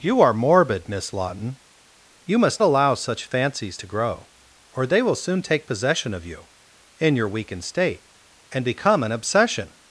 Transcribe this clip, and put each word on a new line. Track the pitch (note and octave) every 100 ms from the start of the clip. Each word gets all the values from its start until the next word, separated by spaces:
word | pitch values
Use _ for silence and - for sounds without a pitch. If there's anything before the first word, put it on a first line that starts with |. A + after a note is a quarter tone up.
"You | E3+ B3+
are | C#3+
morbid, | A2 B2 F3+ C#3+ G2 -
Miss | G2+ -
Lawton | G2 F#2 F#2+ A2+ C3+ _ _ _ _ _ _
you | - A3+
must | D#3+ -
allow | G3+ C#3 C#3
such | B2 - A2+
fancies | - B2+ C#3 - G#2 -
to | F#2
grow, | G2+ A#2 F2+ - _ _ _ _
or | - C3
they | F#3+
will | B3
soon | C#3 - F#3
take | - D#3 -
possession | A2 B2 E3 B2
of | F#2
you, | E2+ D#2 - _ _ _ _ _
in | D#3+ C3
your | G#2+
weakened | G#2+ G#2+ F#2
state, | - - F3+ F#2+ _ _ _ _ _
and | C3+
become | B2 A#2+ G3+ G#3
an | A2
obsession. | A#2 - G3 A3+ - G2+ - _